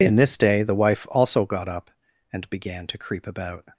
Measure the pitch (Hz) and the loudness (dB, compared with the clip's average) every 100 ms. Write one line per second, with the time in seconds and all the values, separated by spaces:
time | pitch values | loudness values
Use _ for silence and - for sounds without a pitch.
0 | 98 107 135 - 107 104 107 101 107 104 | 4 6 4 4 4 4 0 2 2 2
1 | - 127 127 120 98 95 90 87 _ _ | -2 0 2 2 0 -4 -6 -10 _ _
2 | _ _ _ 95 - 95 95 90 87 - | _ _ _ -10 -8 -10 -10 -12 -12 -14
3 | - 95 - 92 90 87 _ | -8 -8 -8 -10 -10 -10 _